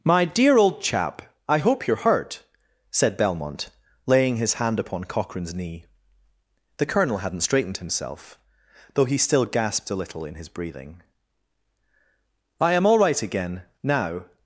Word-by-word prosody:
"My 175 +2 +5
dear 255 +9 +5
old 200 -4 +4
chap, - - -2 0.3
I - - +3
hope - - +1
you're - - +1
hurt?" - - 0 0.5
said - - +2
Belmont, 80 -8 -3 0.4
laying 130 -2 +4
his 115 -1 +1
hand 115 -2 -1
upon 95 -1 -5
Cochrane's 90 -3 -6
knee. 85 -2 -9 0.9
The - - -1
Colonel - - +1
hadn't 90 -2 -6
straightened 95 +1 +1
himself, 85 -2 -6 0.6
though 140 - +4
he 140 +2 -1
still 135 -2 +4
gasped 110 -1 -2
a - - -2
little 85 -4 -8
in 75 +3 -12
his 80 -1 -14
breathing. 80 -1 -12 1.6
"I 170 +2 +3
am 180 +3 +4
all 225 +1 +7
right 165 -9 +3
again, 90 -1 -5 0.2
now. 90 -11 -2
105 Hz, 150 wpm, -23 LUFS, 85-140 Hz, 1.6 s, all